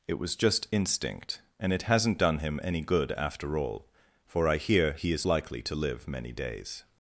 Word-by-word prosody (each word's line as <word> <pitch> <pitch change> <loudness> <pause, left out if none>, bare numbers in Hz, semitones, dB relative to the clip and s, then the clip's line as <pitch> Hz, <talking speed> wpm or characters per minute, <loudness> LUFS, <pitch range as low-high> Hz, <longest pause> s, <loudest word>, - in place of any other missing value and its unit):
It - - -2
was - - -2
just 115 0 +3
instinct, 100 -4 0 0.2
and 95 - 0
it 95 - 0
hasn't 115 -2 +4
done 80 -3 +4
him 75 -1 -3
any 85 -3 -2
good 75 - +1
after 75 +2 -4
all, 75 - -4 0.4
for 85 -1 +1
I 75 -1 +4
hear 75 0 +4
he 85 +3 -2
is 80 - -1
likely - - 0
to 75 - -3
live 75 -5 -3
many - - -7
days." - - -7
80 Hz, 195 wpm, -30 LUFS, 75-95 Hz, 0.4 s, hasn't